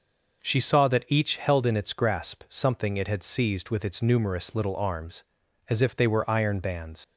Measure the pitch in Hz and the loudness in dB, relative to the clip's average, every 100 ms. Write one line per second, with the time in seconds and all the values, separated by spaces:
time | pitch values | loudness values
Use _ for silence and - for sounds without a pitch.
0 | _ _ _ _ - 131 - 147 139 123 | _ _ _ _ -4 0 4 4 4 2
1 | - 147 143 - - 139 120 107 - - | 2 0 0 -2 2 2 2 0 -2 -2
2 | 113 90 - - - - 135 120 104 101 | 0 0 -4 -8 -6 0 0 0 -2 -2
3 | 95 104 - - 117 98 - 110 98 - | -2 -2 0 0 0 -2 -2 -4 -2 0
4 | 117 120 104 90 - 110 101 92 101 82 | 2 2 2 -2 -4 -2 -2 -2 -4 -4
5 | 85 - _ _ _ _ - 110 123 - | -8 -12 _ _ _ _ -4 0 0 2
6 | 120 110 - 110 107 101 92 87 80 82 | 2 2 2 0 0 -2 -4 -6 -8 -10
7 | - | -10